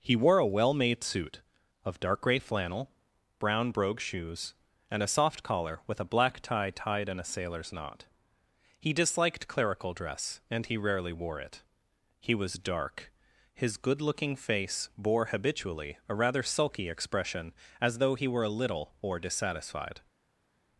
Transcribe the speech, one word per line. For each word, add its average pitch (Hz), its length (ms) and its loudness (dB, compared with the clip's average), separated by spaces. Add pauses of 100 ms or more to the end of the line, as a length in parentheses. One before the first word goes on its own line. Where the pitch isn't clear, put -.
He 123 120 4
wore 160 240 6
a 113 140 10
well 113 200 8
made 120 300 4
suit - 400 -2 (420)
of 92 140 -4
dark 92 220 2
grey 127 180 2
flannel, 101 500 -2 (480)
brown 110 320 2
brogue 104 300 0
shoes 85 560 -8 (340)
and 107 140 0
a 98 100 0
soft 151 300 2
collar 82 420 -2
with 107 140 -6
a 92 120 -6
black 123 300 2
tie 104 300 -2
tied 104 360 -4
in 92 120 -6
a 87 40 -8
sailor's 85 480 -6
knot. 73 340 -10 (720)
He 156 140 -2
disliked 170 540 2
clerical 98 460 0
dress - 560 -8
and 117 160 -2
he 107 220 -2
rarely 90 260 0
wore 82 260 -6
it. - 220 -14 (580)
He - 140 0
was 101 200 0
dark. 87 580 -6 (420)
His 113 240 -2
good 139 240 0
looking 147 340 -2
face - 640 -4
bore 110 280 2
habitually 95 760 -4 (100)
a 101 60 -2
rather 123 260 2
sulky 120 480 -2
expression 82 640 -4 (260)
as 120 200 0
though 135 160 2
he 135 120 -2
were 120 160 0
a 104 160 -2
little 95 340 -4 (100)
or 92 160 -2
dissatisfied. 82 840 -6 (800)